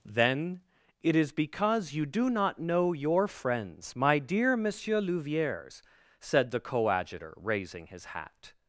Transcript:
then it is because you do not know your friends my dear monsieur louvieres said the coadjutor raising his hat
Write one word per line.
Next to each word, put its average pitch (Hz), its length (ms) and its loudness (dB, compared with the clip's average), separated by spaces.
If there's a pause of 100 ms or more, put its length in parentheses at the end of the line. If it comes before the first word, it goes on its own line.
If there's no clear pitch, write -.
then 131 580 0 (400)
it 160 140 4
is 156 160 2
because 190 600 0
you 151 120 0
do 226 240 0
not 202 280 0
know 175 340 2
your 165 360 2
friends 110 680 -4
my 143 220 6
dear 214 380 0
monsieur 214 440 -2
louvieres 151 800 -4 (380)
said 127 300 2
the 120 100 -2
coadjutor 92 760 0
raising 92 500 -4
his 90 200 -16
hat - 480 -12 (140)